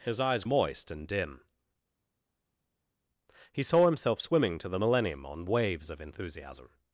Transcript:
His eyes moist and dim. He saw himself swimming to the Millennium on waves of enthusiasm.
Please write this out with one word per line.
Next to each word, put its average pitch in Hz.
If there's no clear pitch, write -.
His 117
eyes 127
moist 104
and 78
dim. 80
He 143
saw 175
himself 143
swimming 113
to 92
the 92
Millennium 104
on 78
waves 95
of 78
enthusiasm. 71